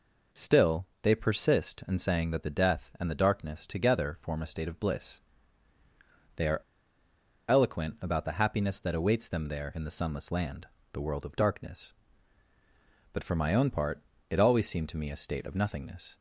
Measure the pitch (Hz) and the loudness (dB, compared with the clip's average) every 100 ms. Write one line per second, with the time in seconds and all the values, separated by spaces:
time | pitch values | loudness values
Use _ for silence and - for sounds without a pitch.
0 | _ _ _ - - 147 87 80 - _ | _ _ _ -6 6 6 6 2 -4 _
1 | 107 110 - 104 - 120 - - - 92 | 2 4 2 2 4 2 0 -8 -4 -2
2 | - 85 82 80 78 73 92 85 - - | 2 0 0 -2 -4 2 2 2 -6 -6
3 | 87 73 95 98 78 76 - 95 120 123 | -4 4 4 2 -4 -8 -8 0 2 2
4 | 73 80 - 80 78 - 80 82 104 - | 0 -6 -6 -4 -4 -4 -6 -2 -2 -2
5 | - - _ _ _ _ _ _ _ _ | -6 -14 _ _ _ _ _ _ _ _
6 | _ _ _ - 78 76 _ _ _ _ | _ _ _ -2 0 0 _ _ _ _
7 | _ _ _ _ - 135 123 - 80 - | _ _ _ _ 2 4 4 0 -6 -4
8 | 87 80 76 80 107 110 101 - 90 80 | -2 -2 -2 0 0 2 -2 -2 -2 0
9 | 90 117 - 82 76 73 71 82 80 - | 2 0 -2 -4 -4 -4 -6 -6 -6 -2
10 | 82 73 - 87 80 73 - _ _ 78 | -2 -4 -4 -4 -4 -8 -16 _ _ -6
11 | 73 73 76 - 104 - - - - _ | -4 -4 -6 0 0 0 -12 -12 -16 _
12 | _ _ _ _ _ _ _ _ _ _ | _ _ _ _ _ _ _ _ _ _
13 | _ - - 85 78 104 139 - 73 78 | _ -8 -2 0 4 4 2 0 -4 -4
14 | _ _ _ 85 110 123 101 85 80 80 | _ _ _ 4 4 4 0 -4 -4 -6
15 | 76 73 - 69 - 92 104 73 67 - | -6 -6 -6 -6 -4 -2 -2 -2 -10 -12
16 | - - | -14 -14